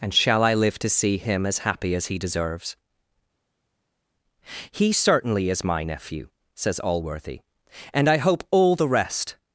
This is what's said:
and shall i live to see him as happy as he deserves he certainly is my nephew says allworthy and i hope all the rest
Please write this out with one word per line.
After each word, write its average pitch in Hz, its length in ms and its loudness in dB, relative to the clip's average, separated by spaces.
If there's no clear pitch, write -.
and 101 120 -6
shall 113 300 4
i 113 120 4
live 110 240 2
to 110 100 -4
see 101 280 2
him 95 280 -2
as 98 140 -2
happy 95 340 -2
as 87 140 -2
he 95 100 -6
deserves 85 580 -6
he 214 220 2
certainly 113 560 2
is 92 120 -2
my 82 220 -2
nephew 78 480 -8
says - 240 -2
allworthy 80 640 -4
and 143 160 2
i 156 100 4
hope 165 340 0
all 185 240 6
the 156 120 0
rest - 480 -2